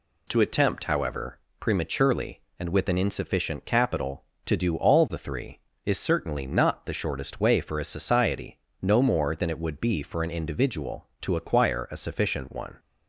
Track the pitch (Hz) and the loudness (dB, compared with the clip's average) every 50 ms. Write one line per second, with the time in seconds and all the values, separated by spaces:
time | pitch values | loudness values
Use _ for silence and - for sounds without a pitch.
0 | _ _ _ _ _ _ - 117 107 - - - 143 120 - - - - 78 71 | _ _ _ _ _ _ 2 2 4 4 4 2 2 2 0 -2 -2 -2 0 0
1 | 69 - - 117 113 127 - _ _ _ _ _ - 120 104 92 82 - - - | 0 -2 -4 -6 -8 -8 -10 _ _ _ _ _ -2 0 0 0 0 -2 0 2
2 | 135 139 117 71 57 55 58 _ _ _ _ _ 87 85 87 98 92 - 90 90 | 2 2 2 0 -2 -6 -10 _ _ _ _ _ -4 2 2 2 2 2 0 2
3 | 95 101 - - 90 - - 90 - - 78 71 _ - - 117 123 - - 73 | 2 2 0 -2 -2 0 0 -2 0 -2 -6 -8 _ -2 0 0 2 0 -2 -4
4 | 69 67 69 - _ _ _ _ _ - 113 82 90 87 82 - - 101 135 165 | -4 -4 -6 -8 _ _ _ _ _ -2 0 2 2 0 0 4 4 6 6 6
5 | 160 - 85 73 - - 67 62 55 53 - _ _ _ _ _ _ 104 98 - | 4 2 -2 -8 -6 -6 -6 -6 -8 -10 -14 _ _ _ _ _ _ -2 0 0
6 | - - 165 160 - 85 76 71 67 65 76 104 147 165 - - _ - 78 - | 2 0 0 0 0 -4 -4 -4 -4 -2 0 2 2 2 0 -4 _ -8 -6 -4
7 | - 80 69 67 69 - - - 101 117 123 87 76 - 78 76 73 - - 73 | -4 -4 -4 -4 -6 -8 -4 0 2 2 2 2 0 -2 -4 -4 -2 -2 -4 -4
8 | - - 120 123 120 87 69 65 60 57 - _ _ _ _ _ - 92 104 120 | 0 0 2 2 2 0 -2 -4 -8 -14 -16 _ _ _ _ _ 2 4 4 4
9 | 135 127 92 80 73 73 80 - 85 85 80 76 82 80 76 - - 120 104 76 | 4 4 2 2 2 0 0 0 -2 -2 -2 -2 -2 -4 -4 -2 -2 0 0 0
10 | 69 - - 82 82 85 78 85 80 73 76 82 131 131 - 80 69 62 55 - | -2 -4 -2 -2 -2 -2 -2 -2 -2 -2 0 0 0 0 0 -4 -4 -6 -8 -8
11 | - _ _ _ - - 87 82 - - - 120 120 82 60 60 60 - 78 82 | -12 _ _ _ -4 -2 -2 -2 0 2 2 2 4 2 0 -2 -6 -6 -6 -4
12 | - 85 - - 104 - - 76 65 64 65 62 50 50 50 - _ _ _ _ | -4 -4 -2 -2 -2 -2 -2 -6 -6 -8 -10 -10 -10 -10 -14 -20 _ _ _ _
13 | _ | _